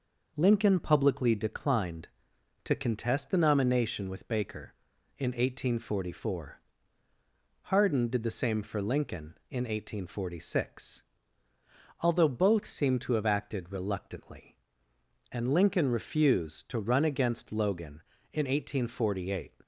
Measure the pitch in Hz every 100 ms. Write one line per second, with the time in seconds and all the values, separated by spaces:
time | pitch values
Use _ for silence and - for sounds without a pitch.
0 | _ _ _ - 180 208 208 190 - 147
1 | 139 127 123 110 104 - 147 120 90 82
2 | - _ _ _ _ _ - 131 120 110
3 | 120 139 - 180 156 143 127 127 113 -
4 | 95 95 - 110 101 78 67 _ _ _
5 | _ _ 127 117 127 127 127 120 - 101
6 | 90 87 113 90 71 - _ _ _ _
7 | _ _ _ _ _ _ - 190 202 139
8 | 120 123 110 - 123 110 101 107 101 139
9 | 143 85 78 - _ 131 120 107 - 107
10 | 90 - 92 85 - 139 - - - -
11 | _ _ _ _ _ _ _ - - _
12 | 170 165 156 120 190 220 - - 139 127
13 | - 117 107 104 - 101 85 95 95 98
14 | _ 90 - 71 - _ _ _ _ _
15 | _ _ _ 117 123 156 196 190 139 117
16 | - 151 147 104 78 - - 117 104 127
17 | 156 139 123 117 - 107 104 90 78 73
18 | _ _ _ 151 135 139 135 135 120 -
19 | 110 95 90 95 73 _